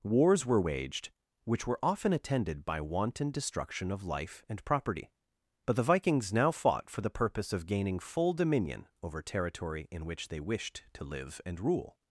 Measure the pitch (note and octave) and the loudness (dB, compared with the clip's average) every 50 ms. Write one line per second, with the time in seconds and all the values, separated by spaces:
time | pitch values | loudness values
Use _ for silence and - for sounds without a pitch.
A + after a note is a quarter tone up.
0 | - G#2 A2 B2 D3+ F3+ G3 F3 C3 A#2+ B2 G#2+ F2 D#2+ C#2+ C2 C2 C2 - - | 0 4 6 6 8 8 6 4 4 4 4 4 4 4 0 0 -4 -4 -6 -10
1 | - - _ _ _ _ _ _ _ A2 A#2 - - A#2+ A#2+ - - D#3+ G3+ - | -10 -12 _ _ _ _ _ _ _ -2 -2 0 0 -2 -2 2 2 0 0 2
2 | - G#3 F3+ C#3 - - C#3 B2+ G#2 F2+ D2+ D2 D2+ - D#2 D#2 D2+ D2+ E2 F#2 | 2 2 2 2 0 0 0 0 2 0 -4 -4 -4 -4 -4 -4 -4 -2 0 0
3 | G#2 A#2 - - C#3+ D3 C#3 D3 - - - E2+ D#2 - - - F#2+ F#2 G2 F#2+ | 0 0 -2 -2 -4 -4 -2 -4 -6 -4 -4 -4 -4 -4 -6 -6 -4 -4 -4 -4
4 | G2 F2 D2+ C#2+ D2+ D#2+ - - - - A2 G2+ - - D3 C#3 - A#2+ F#2 - | -4 -4 -4 -4 -4 -6 -10 -20 -10 -10 -10 -10 0 0 0 0 0 -2 -4 -4
5 | - _ _ _ _ _ _ _ _ _ _ _ _ - A2+ B2 A#2 C3 F3 F#3+ | -8 _ _ _ _ _ _ _ _ _ _ _ _ 0 2 2 4 4 4 4
6 | - F3+ D3+ C3+ A2 F#2 G#2 A2+ C3 D#3+ D#3+ - - C3 D2+ A#1 - - - - | 4 2 2 2 0 2 2 4 4 4 2 4 2 2 2 2 -6 -8 -8 -4
7 | G2+ A#2 _ - A#2+ G#2 _ A2 G2+ - A2 F2+ E2 F2 G#2 G2+ G2 G2 F#2 F2+ | -4 -4 _ 0 -2 0 _ -4 -4 -2 -4 -4 -2 0 0 0 2 0 0 -2
8 | - - - E3 E3+ F3+ F3 D#3+ F3 D#3+ D3+ B2+ F#2 C#2+ B1 G1+ - _ _ _ | -4 -4 -2 2 2 2 2 2 2 4 4 2 2 0 -4 -10 -12 _ _ _
9 | - E2+ D2+ D#2 - - - G2 F2+ E2+ - - F2 D#2+ D#2 D#2 D2+ - - E2+ | -10 -6 -6 -6 -8 -4 -2 -2 -2 -2 -4 -4 -6 -6 -6 -6 -8 -8 -10 -8
10 | D#2 E2 E2 - - - D#2+ D#2 D2 F#2 A2+ G2+ - - _ - _ - _ - | -6 -6 -6 -8 -8 -8 -8 -6 -4 -4 -4 -4 -4 -8 _ -12 _ -16 _ -12
11 | D2+ C#2 D2 C2+ C2 C#2 - - - F2+ F2 E2 G2 D3 F3+ - - - _ _ | -10 -8 -8 -8 -8 -10 -12 -12 -8 -8 -8 -4 -2 0 -2 -2 -4 -8 _ _
12 | _ _ | _ _